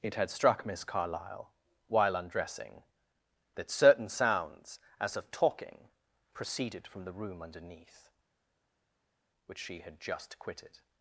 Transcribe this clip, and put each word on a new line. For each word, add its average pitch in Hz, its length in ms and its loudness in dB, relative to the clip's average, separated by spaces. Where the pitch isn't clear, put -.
It 107 120 -4
had 101 160 0
struck - 340 4
Miss 98 180 -6
Carlyle, 87 680 -6
while 104 300 4
undressing, 90 680 -6
that - 160 -8
certain 120 400 8
sounds, 90 720 0
as 104 160 -2
of 98 140 -6
talking, - 600 -2
proceeded 113 540 -6
from 95 180 -12
the 92 80 -8
room 95 300 -8
underneath, 82 680 -16
which - 140 -14
she 87 200 -10
had 80 200 -16
just - 400 -8
quitted. - 420 -12